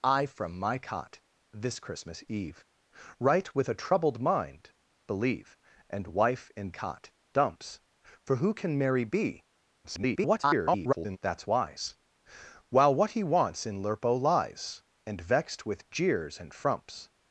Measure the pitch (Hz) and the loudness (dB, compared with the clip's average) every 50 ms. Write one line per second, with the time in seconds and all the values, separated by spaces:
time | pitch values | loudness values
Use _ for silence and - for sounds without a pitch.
0 | - 127 135 139 143 139 - - 104 85 87 90 95 107 123 131 - - 107 87 | 2 2 2 2 0 -2 -6 -8 -8 -6 -6 -4 -2 -2 -2 -4 -6 -8 -8 -8
1 | - - - - _ _ _ _ _ _ - 107 107 127 - - - - 82 - | -8 -10 -18 -20 _ _ _ _ _ _ -12 -6 -6 -4 -6 -6 -10 -10 -10 -10
2 | - 82 82 - - - 110 104 92 76 - - - _ _ _ _ _ _ - | -10 -12 -14 -14 -10 -6 -6 -4 -4 -6 -10 -14 -20 _ _ _ _ _ _ -20
3 | - - - _ 120 135 151 185 190 - - 135 131 - 113 - - - 185 190 | -20 -20 -8 _ 2 4 4 2 0 0 -2 0 0 0 -2 -6 2 2 2 4
4 | 165 151 117 110 123 160 196 147 87 71 69 78 - - _ _ _ _ _ _ | 4 0 0 0 0 2 2 2 0 -4 -10 -20 -20 -20 _ _ _ _ _ _
5 | _ - 104 95 117 131 110 - - - - _ _ _ - - _ _ - 101 | _ -6 -2 0 2 0 0 -2 -6 -18 -20 _ _ _ -20 -20 _ _ -8 -8
6 | 95 104 82 98 110 120 123 - - - - 104 98 92 87 - - 95 - - | -8 -4 0 2 2 2 2 -2 -10 -16 -12 -10 -10 -10 -8 -8 -8 -8 -8 -10
7 | - - _ _ _ _ _ 139 143 - - _ - - - - _ _ _ _ | -16 -20 _ _ _ _ _ 2 2 2 0 _ -16 -16 -16 -18 _ _ _ _
8 | _ - - _ _ - 135 117 147 208 214 - - 180 147 139 139 131 131 127 | _ -20 -20 _ _ -2 0 2 2 0 0 0 -2 -2 0 2 2 2 2 2
9 | 120 107 - 208 208 113 - - _ _ _ _ _ _ _ _ _ - - - | 0 0 0 0 0 -2 -4 -6 _ _ _ _ _ _ _ _ _ -12 -6 -2
10 | 104 131 104 - 202 147 170 165 - 143 156 110 85 - 123 104 82 127 135 - | 0 0 2 2 2 2 2 2 2 2 2 2 2 2 0 0 2 0 0 0
11 | 82 104 95 - - 95 85 - - 101 110 127 113 73 - - - - - _ | 0 -6 -6 -4 -4 -4 -4 -4 -2 0 0 0 0 -2 -6 -10 -10 -12 -12 _
12 | _ _ _ _ _ - - - - - - - _ _ 120 127 139 147 135 139 | _ _ _ _ _ -20 -20 -20 -20 -20 -20 -20 _ _ 6 8 8 8 6 6
13 | 208 208 - 226 202 156 156 175 135 95 92 - - 113 101 98 95 104 107 - | 2 2 2 -2 0 2 4 4 2 2 -2 -6 -8 -6 -6 -4 -2 -2 -2 0
14 | - 120 120 127 127 151 175 143 80 - - - - - - - _ _ _ _ | 2 2 2 4 4 4 4 4 2 -2 -8 -12 -12 -12 -12 -14 _ _ _ _
15 | _ 110 104 87 82 85 120 147 165 - - - - 110 101 - - _ - 147 | _ -8 -8 -8 2 2 2 2 2 -2 -12 -10 -6 -6 -6 -6 -8 _ -4 0
16 | 175 185 135 87 78 73 - - 87 78 - - - 143 117 - _ - - - | 0 2 2 0 -2 -6 -10 -14 -14 -16 -16 -2 -2 -2 -2 -2 _ -16 -18 -18
17 | - _ _ _ _ _ | -18 _ _ _ _ _